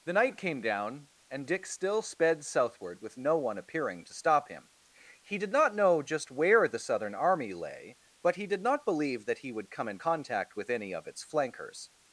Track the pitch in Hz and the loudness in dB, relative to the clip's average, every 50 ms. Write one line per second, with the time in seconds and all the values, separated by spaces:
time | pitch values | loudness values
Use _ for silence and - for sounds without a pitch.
0 | _ 165 175 202 247 269 - - 196 180 156 127 104 113 104 101 104 107 127 147 | _ 2 4 4 4 4 0 -4 -4 -4 -4 -2 -2 -2 0 0 -2 -4 -6 -10
1 | 143 _ _ _ _ _ 135 139 139 127 175 185 185 - - - 185 190 208 220 | -16 _ _ _ _ _ -10 -10 -4 -2 -4 -4 -4 -10 -8 -4 -2 0 0 -2
2 | 208 - - - 165 165 165 156 147 - - 151 123 113 - - 95 87 90 98 | -2 -4 0 2 4 4 4 0 -4 -2 2 2 2 2 -2 -8 -12 -12 -10 -10
3 | 110 107 - 127 127 147 165 160 135 113 104 95 92 - - 160 143 110 92 87 | -12 -14 -12 -4 0 0 2 2 0 -2 -4 -4 -10 -6 -4 -2 -2 -2 -4 -8
4 | 82 - - - - 165 151 147 - - 87 73 - _ _ _ _ _ _ - | -14 -16 -16 -2 2 4 4 4 2 -2 -14 -16 -16 _ _ _ _ _ _ -20
5 | - - - _ _ - 208 196 208 196 220 285 311 247 208 208 202 185 170 156 | -20 -20 -20 _ _ -8 -6 -6 -4 0 2 4 4 4 4 6 6 6 6 6
6 | 139 - 156 151 - - 135 131 160 185 220 226 185 135 117 110 - - 120 101 | 4 -2 -4 -4 -4 -6 0 2 6 6 8 6 6 4 0 -4 -2 -2 -2 -2
7 | 110 104 101 98 143 175 190 165 127 101 92 85 82 73 67 - - 95 123 _ | -2 -4 -4 0 2 2 4 2 0 -6 -6 -6 -8 -8 -8 -12 -14 -18 -20 _
8 | _ _ _ _ - 175 175 180 208 180 202 190 190 240 285 285 - 220 180 151 | _ _ _ _ 0 0 0 0 -4 -4 -4 0 0 0 0 0 0 0 0 2
9 | 151 143 127 113 104 120 117 - - 131 117 107 101 - - - 123 110 101 92 | 0 0 -2 -4 -2 -2 -4 -2 -4 -8 -6 -6 -8 -8 -8 -6 -6 -6 -6 -2
10 | - 165 165 160 139 - 117 101 92 - - 107 98 - 123 117 104 95 90 82 | -2 -2 -2 -2 -2 -4 -2 -2 -2 -4 -6 -8 -4 -2 -2 -2 -2 -4 -6 -6
11 | 78 78 - - - - - 151 139 120 - - 76 - - - - - _ _ | -8 -10 -14 -14 -14 -2 -2 0 0 0 -4 -12 -14 -14 -14 -16 -18 -18 _ _
12 | _ _ | _ _